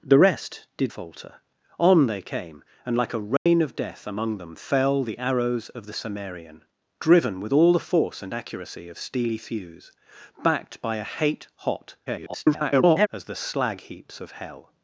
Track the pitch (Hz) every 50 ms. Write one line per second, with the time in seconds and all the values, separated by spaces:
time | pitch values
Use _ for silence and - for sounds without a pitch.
0 | _ 131 135 139 175 196 147 - - - - - - _ _ - 135 117 - -
1 | 90 85 82 - - - - - _ _ _ _ _ _ _ - 170 180 190 170
2 | 139 113 104 98 - - 139 120 90 82 76 73 _ _ _ _ _ 123 120 120
3 | 120 - - 113 104 104 120 139 _ 170 170 170 160 139 - - 120 95 - -
4 | - 104 101 104 113 113 107 95 87 85 82 - - - 143 135 131 139 139 139
5 | 127 113 101 117 123 131 131 123 120 123 123 117 - - _ 120 104 104 104 -
6 | - 113 101 101 101 95 90 87 82 80 78 80 _ _ _ _ _ _ _ _
7 | - 160 170 175 127 113 95 92 98 110 135 147 165 175 175 170 - - - 170
8 | 117 87 - - 104 95 117 117 110 - - 95 90 - - 95 87 87 85 -
9 | - - - 127 120 117 113 107 - - 117 107 92 85 82 85 - - _ _
10 | _ _ - - - - _ - - 165 160 - - _ - - - 113 113 110
11 | 104 - - - 156 151 156 _ - _ _ _ - 127 - - _ - - _
12 | _ - 117 87 82 - - - - 151 151 - 151 135 - 135 127 175 160 170
13 | 208 - - 98 - - - - - - - 139 127 117 101 92 - - 92 87
14 | - - - - 92 - - - 95 80 73 - - _ _ _